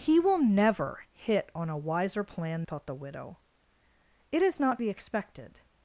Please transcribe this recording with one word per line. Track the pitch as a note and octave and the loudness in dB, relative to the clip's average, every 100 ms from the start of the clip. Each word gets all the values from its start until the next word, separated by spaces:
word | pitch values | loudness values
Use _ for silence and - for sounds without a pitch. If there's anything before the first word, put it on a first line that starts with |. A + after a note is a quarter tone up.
"He | - D#4+ | 6 4
will | F4+ F#4+ | 6 4
never | B3 G3 G#3+ F#3+ C3+ A#2+ - | 4 6 4 2 -6 -6 -18
hit | _ - G#3 - | _ 0 0 0
on | E3 E3 | -8 -6
a | D3+ | -6
wiser | D3+ E3 F#3+ G#3 | -4 -2 -2 -4
plan," | G3+ - E3 E3 E3 | -6 -6 -6 -6 -6
thought | D3+ - | -8 -10
the | C3+ | -12
widow; | C#3 C#3 B2+ F3+ _ _ _ _ _ _ _ _ _ | -12 -12 -14 -18 _ _ _ _ _ _ _ _ _
"it | D#4 | 2
is | F#4+ - | 2 2
not | C4 A#3+ | -2 0
be | A3+ | -4
expected." | G3 - G#3+ - - A#2 - _ _ | -6 -6 -6 -6 -16 -18 -20 _ _